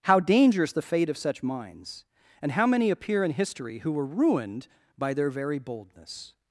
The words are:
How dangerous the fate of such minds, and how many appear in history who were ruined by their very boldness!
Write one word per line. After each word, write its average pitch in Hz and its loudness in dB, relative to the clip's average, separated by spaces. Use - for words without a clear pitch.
How 190 6
dangerous 190 4
the 156 -2
fate 170 0
of 147 -6
such - -4
minds, 117 -8
and 143 -4
how 214 2
many 240 2
appear 196 -2
in 165 0
history 120 -6
who 156 -4
were 147 -2
ruined 135 0
by 135 -2
their 143 0
very 139 -4
boldness! 107 -14